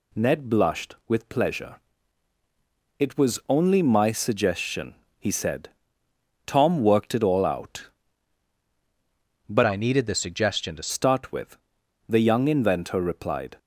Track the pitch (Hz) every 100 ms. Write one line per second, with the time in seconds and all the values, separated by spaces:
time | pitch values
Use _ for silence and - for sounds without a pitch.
0 | _ 110 117 156 127 110 87 - - -
1 | _ 113 _ 127 90 - - - _ _
2 | _ _ _ _ _ _ _ _ _ _
3 | 139 - 135 - - 143 185 196 151 107
4 | 107 110 - 101 101 85 - 90 65 -
5 | _ _ 107 - 90 69 - _ _ _
6 | _ _ _ _ - 143 151 170 104 104
7 | - 120 104 92 90 65 60 - - _
8 | _ _ _ _ _ _ _ _ _ _
9 | _ _ _ _ - 107 117 98 113 135
10 | 110 95 92 87 107 - - 78 - -
11 | 135 131 - 69 55 - _ _ _ _
12 | - 113 113 117 139 151 104 87 87 95
13 | 87 - 92 71 67 -